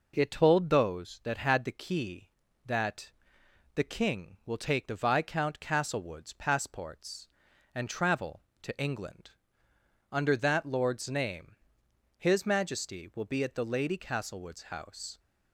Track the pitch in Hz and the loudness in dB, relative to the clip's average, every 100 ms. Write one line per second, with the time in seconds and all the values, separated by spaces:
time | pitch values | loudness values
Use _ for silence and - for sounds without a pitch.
0 | _ - 143 - 160 175 170 151 107 90 | _ 0 0 6 8 8 6 4 4 0
1 | 87 - 117 117 139 131 123 - - 180 | -10 -10 -6 -2 2 2 2 -10 -4 -4
2 | 104 87 - _ _ _ 123 117 110 - | -4 -8 -16 _ _ _ -4 -2 -2 -6
3 | - _ _ _ _ _ _ - - - | -20 _ _ _ _ _ _ -4 -4 0
4 | 226 110 85 - - 113 - 135 - 104 | -2 -2 -10 -16 -8 -6 0 -2 -2 0
5 | 120 131 - 165 151 - - 151 147 117 | 2 2 0 -2 -2 -4 -2 -2 0 -6
6 | 85 78 - - - 139 - - 82 - | -6 -12 -14 -6 0 0 0 -8 -10 -12
7 | - - - _ _ _ _ 123 123 - | -14 -14 -16 _ _ _ _ -8 -8 -2
8 | 180 170 87 - _ _ - - 143 123 | 0 0 -2 -12 _ _ -10 -4 -4 -4
9 | 92 - - _ _ _ _ _ _ _ | -8 -12 -20 _ _ _ _ _ _ _
10 | _ 139 147 131 139 156 143 131 127 123 | _ 0 4 4 4 2 0 2 2 0
11 | - 143 123 85 - _ _ _ _ _ | -4 -2 -2 -4 -14 _ _ _ _ _
12 | _ _ 175 196 208 196 190 123 - 95 | _ _ 4 4 4 2 2 -4 -6 -10
13 | 87 - 104 135 131 - 113 123 147 185 | -10 -8 -2 -2 -2 -2 -2 -2 -2 -4
14 | - 117 - 98 87 - - 78 - - | -4 -4 -4 -10 -10 -14 -10 -10 -10 -14
15 | - - _ _ _ | -14 -16 _ _ _